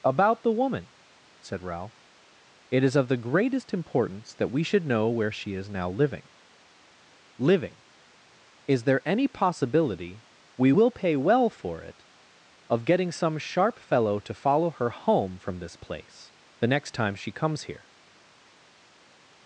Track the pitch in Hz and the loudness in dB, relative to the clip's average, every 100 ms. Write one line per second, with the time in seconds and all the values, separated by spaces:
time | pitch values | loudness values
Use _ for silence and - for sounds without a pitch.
0 | 135 135 202 226 240 220 262 139 85 _ | 0 2 2 2 0 0 -2 -4 -8 _
1 | _ - _ _ - 95 90 85 101 _ | _ -20 _ _ -12 -10 -8 -8 -10 _
2 | _ _ _ _ _ _ _ 127 131 139 | _ _ _ _ _ _ _ 2 4 2
3 | 127 127 117 160 247 254 - 190 - 135 | 2 -2 0 0 0 -2 -4 -8 -2 0
4 | 107 95 - - 87 127 165 208 160 113 | -2 -4 -16 -6 -2 -2 0 0 2 0
5 | 110 117 107 - 107 95 98 98 90 98 | 2 0 -2 -4 -8 -8 -8 -6 -4 0
6 | 143 107 - - _ _ _ _ _ _ | 0 -2 -16 -20 _ _ _ _ _ _
7 | _ _ _ - 135 190 107 - _ _ | _ _ _ -2 2 2 0 -12 _ _
8 | _ _ _ _ _ _ - 135 117 131 | _ _ _ _ _ _ 0 2 4 2
9 | 147 208 277 - 185 165 123 156 151 85 | 2 0 -2 0 0 0 0 2 0 -2
10 | 87 101 _ _ _ - 131 160 226 - | -8 -14 _ _ _ 2 4 6 4 2
11 | 180 147 143 247 233 - 90 82 85 - | 0 0 2 4 2 -2 -10 -10 -12 -18
12 | _ _ _ _ _ _ - 117 120 175 | _ _ _ _ _ _ -4 -2 2 2
13 | 180 - 165 156 - - 208 - - 135 | 0 -2 -2 -2 -4 0 0 -2 0 2
14 | 107 104 - 107 139 147 170 - 120 - | 2 -2 -6 -4 2 2 0 -2 -4 -2
15 | - 202 95 92 - 90 85 - - 78 | 0 0 0 -6 -8 -8 -10 -14 -12 -12
16 | - - - _ - _ 117 143 - - | -12 -20 -20 _ -20 _ 0 0 -2 -4
17 | 107 101 - - 156 151 - - - _ | -2 -2 -10 -4 -4 -4 -10 -14 -18 _
18 | _ _ _ _ - _ _ _ _ _ | _ _ _ _ -20 _ _ _ _ _
19 | _ _ _ _ | _ _ _ _